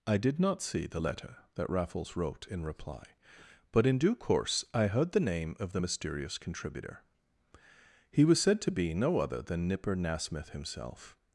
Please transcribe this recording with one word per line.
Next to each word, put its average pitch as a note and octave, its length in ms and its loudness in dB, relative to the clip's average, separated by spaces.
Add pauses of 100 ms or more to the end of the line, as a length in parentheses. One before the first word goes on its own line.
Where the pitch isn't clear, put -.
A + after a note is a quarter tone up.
I G#2+ 100 4
did C3 220 2
not F#3+ 240 2
see - 240 -4
the - 120 -4
letter - 420 -2 (160)
that - 140 -4
Raffles F2 460 -2
wrote E2+ 320 -4
in F2+ 160 -6
reply, - 520 -10 (580)
but A2+ 120 6
in C3 140 4
due G3 160 4
course - 580 0
I A2 140 4
heard C3 240 2
the G#3+ 80 2
name E2+ 400 0
of F#2 140 -6
the F#2+ 80 0
mysterious D2+ 600 -4
contributor. - 640 -8 (1080)
He D3 140 6
was D#3+ 160 6
said G#3 200 4
to - 100 0
be F2 220 0
no B2+ 260 2
other B1 220 -2
than E2+ 260 -2
Nipper F#2+ 280 -2
Nasmyth D#2+ 540 -4
himself. - 680 -12 (180)